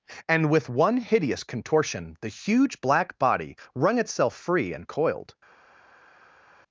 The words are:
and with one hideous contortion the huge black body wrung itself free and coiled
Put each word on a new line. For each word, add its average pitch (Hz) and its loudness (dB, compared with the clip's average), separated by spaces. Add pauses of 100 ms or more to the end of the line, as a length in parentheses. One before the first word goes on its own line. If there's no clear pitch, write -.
(280)
and 160 4
with 156 2
one 165 2
hideous 190 0
contortion 104 -4
the 113 -8
huge 240 0
black 165 0
body 95 0 (200)
wrung 190 2
itself 139 0
free 139 -2
and 78 -12
coiled 131 -4 (1400)